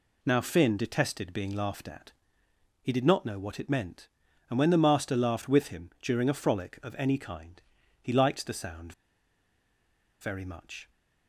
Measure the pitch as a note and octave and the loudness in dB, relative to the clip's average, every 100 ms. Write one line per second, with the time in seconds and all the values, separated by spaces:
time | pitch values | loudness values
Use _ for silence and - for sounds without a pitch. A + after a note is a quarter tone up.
0 | _ _ - B2 - F3+ C3+ G2+ A#2 - | _ _ 0 0 2 4 4 4 -2 0
1 | C#3+ - F2+ F#2+ G2 G2+ G2+ G2 - D2+ | -2 -2 -8 -6 -4 -2 -4 -6 -14 -16
2 | - _ _ _ _ _ _ _ - B2+ | -20 _ _ _ _ _ _ _ -4 2
3 | C3 F#3+ A#2 G2 G2 - - C3+ F#2 - | 4 4 0 -8 -8 -8 -4 -4 -4 -12
4 | - _ _ _ _ B2 D#3 F3 D#3 C#3+ | -20 _ _ _ _ 2 4 6 6 4
5 | - B2 A#2+ A#2 - C#3 - F2 F2+ _ | 2 0 0 -2 4 2 2 -14 -14 _
6 | - A#2+ B2 C#3 - G#2 F2+ - B2 - | -2 0 0 0 0 0 -4 -12 -14 -4
7 | C3+ C3+ - E2 E2 - _ _ _ _ | 0 -2 -4 -12 -14 -20 _ _ _ _
8 | - A#2+ C3+ - - - E2+ E2 E2+ - | 0 4 4 0 -8 -8 -10 -12 -16 -18
9 | _ _ _ _ _ _ _ _ _ _ | _ _ _ _ _ _ _ _ _ _
10 | _ _ A2 F#2+ F#2 E2 - - - _ | _ _ -8 -6 -8 -12 -14 -18 -18 _
11 | _ _ | _ _